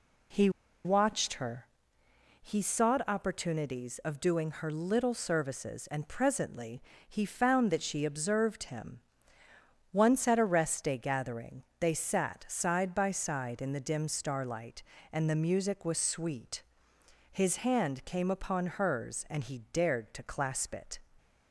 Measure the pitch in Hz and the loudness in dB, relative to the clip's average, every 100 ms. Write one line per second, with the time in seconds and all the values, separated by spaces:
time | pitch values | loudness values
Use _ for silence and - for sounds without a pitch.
0 | _ _ _ - 202 - _ _ 175 196 | _ _ _ 4 4 2 _ _ 2 4
1 | 214 214 - - 123 120 - _ _ _ | 4 2 -4 -4 -6 -6 -14 _ _ _
2 | _ _ _ _ - 208 - - 226 262 | _ _ _ _ -4 -2 -2 2 4 4
3 | - 202 196 - 175 156 143 127 123 - | 0 -2 -2 -4 -2 -2 -2 -4 -8 -6
4 | 156 143 180 170 160 - 160 151 175 226 | -6 0 2 2 0 -4 -6 -4 0 2
5 | 247 233 - 165 135 127 110 110 - 151 | 2 -2 0 0 0 -6 -8 -10 -6 -6
6 | - - 269 262 156 - 113 120 - - | -6 2 2 2 -4 -6 -10 -12 -16 -20
7 | - - 202 - 247 262 226 - - 147 | -8 -4 -4 2 4 4 4 2 0 -2
8 | 147 147 160 214 220 202 - 117 - 123 | -2 -2 0 2 2 -2 -10 -10 -10 -14
9 | _ _ _ - - - _ _ _ 190 | _ _ _ -20 -20 -20 _ _ _ 6
10 | 226 262 - 233 214 175 160 - 156 131 | 6 6 4 4 6 4 4 0 -2 -2
11 | 143 135 127 117 120 131 - _ 170 156 | 0 0 -2 -6 -10 -16 -20 _ 0 0
12 | - 196 139 - - - 190 175 190 180 | 0 0 0 -6 -10 -2 0 2 0 0
13 | 196 185 - 143 123 120 135 143 131 151 | 0 0 -2 -2 -4 -4 -4 -4 -2 -2
14 | 151 - 151 135 127 113 117 - - - | -2 -4 -2 -2 -4 -6 -10 -16 -20 -20
15 | - 156 160 156 160 190 196 202 165 160 | -8 0 2 2 2 2 0 -2 -2 0
16 | - - 165 127 - - _ _ _ _ | -2 -2 -4 -6 -10 -12 _ _ _ _
17 | - - _ - 185 - 247 254 156 135 | -20 -20 _ 0 2 2 2 2 2 -2
18 | - 180 180 190 - 185 180 - 190 127 | -4 -2 0 -2 -2 -2 -2 0 0 0
19 | 113 - - 151 120 127 107 165 170 123 | -4 -10 -6 -6 -4 -10 -4 0 2 2
20 | 107 - - - 135 131 - 92 - - | -4 -14 -10 -4 -2 -2 -6 -8 -12 -16
21 | - - _ _ _ | -16 -20 _ _ _